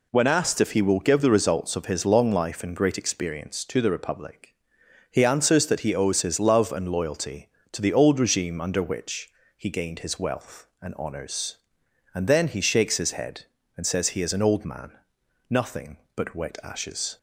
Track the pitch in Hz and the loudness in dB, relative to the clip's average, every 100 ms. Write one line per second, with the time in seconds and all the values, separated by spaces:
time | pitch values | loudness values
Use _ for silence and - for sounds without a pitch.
0 | _ 120 123 165 165 - 110 113 98 95 | _ 2 4 2 0 0 2 2 2 2
1 | - 143 139 104 92 82 - 95 - 92 | 4 4 6 4 4 0 -2 -8 -4 -2
2 | 98 110 120 95 85 85 90 87 95 - | 4 4 4 0 -2 -6 -10 -2 -2 -2
3 | - - 85 76 - - - 131 113 82 | -8 -6 -8 -8 -12 -12 -4 0 0 -2
4 | - 73 76 - _ _ _ _ _ _ | -4 -8 -10 -18 _ _ _ _ _ _
5 | _ - 123 143 143 156 147 - 110 90 | _ 2 4 2 4 4 4 0 0 2
6 | 98 92 90 82 107 113 110 82 90 87 | 2 2 -2 0 4 4 4 -4 -4 -2
7 | 80 73 - 71 - _ _ - 101 101 | -4 -6 -10 -12 -16 _ _ -2 2 6
8 | 151 135 117 98 87 85 85 95 85 58 | 6 6 2 0 -2 -4 -2 -2 -2 -6
9 | - - - _ _ _ - 92 85 82 | -8 -12 -12 _ _ _ -6 -6 -6 -8
10 | 85 - 87 65 - - _ _ 92 - | -10 -4 -4 -4 -10 -20 _ _ -14 -8
11 | 76 69 67 - - - _ _ _ _ | -8 -8 -10 -8 -8 -10 _ _ _ _
12 | _ 90 92 151 170 101 - 120 104 - | _ -4 2 2 2 -2 2 2 2 0
13 | 85 - 62 - - _ _ - 87 92 | -4 -4 -10 -12 -20 _ _ -8 -4 -2
14 | 85 95 87 95 107 107 - 64 65 _ | -2 -2 -4 2 2 2 -2 -10 -14 _
15 | _ _ _ _ _ 123 120 - 71 76 | _ _ _ _ _ -2 0 -10 -12 -18
16 | _ - 90 82 80 - 76 - - - | _ -8 -6 -6 -8 -8 -14 -10 -10 -8
17 | - - | -10 -10